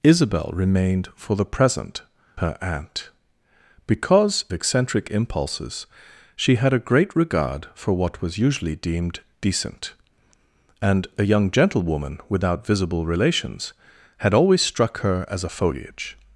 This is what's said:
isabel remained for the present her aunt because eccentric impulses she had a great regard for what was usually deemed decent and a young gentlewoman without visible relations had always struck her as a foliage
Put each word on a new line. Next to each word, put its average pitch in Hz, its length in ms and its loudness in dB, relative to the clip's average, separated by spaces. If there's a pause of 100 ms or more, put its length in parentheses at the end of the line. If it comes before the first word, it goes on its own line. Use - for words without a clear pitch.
isabel 110 500 4
remained 92 600 2
for - 200 -4
the 98 100 0
present - 560 0 (360)
her 85 240 -2
aunt 85 480 -8 (760)
because 196 640 2
eccentric 120 580 -2
impulses - 760 -4 (480)
she 127 220 2
had 131 160 2
a 123 80 0
great 139 340 0
regard 78 600 -2
for - 180 -4
what 90 280 -2
was 87 180 -6
usually 107 360 -2
deemed 85 460 -4 (200)
decent - 540 -4 (880)
and 98 260 2 (100)
a 107 60 0
young 101 300 4
gentlewoman 82 720 0 (100)
without 90 360 0
visible 90 380 0
relations 85 680 -2 (440)
had 95 140 2
always 180 300 4
struck - 380 -2
her 92 280 0
as 92 160 -6
a 87 60 -6
foliage - 640 -4 (200)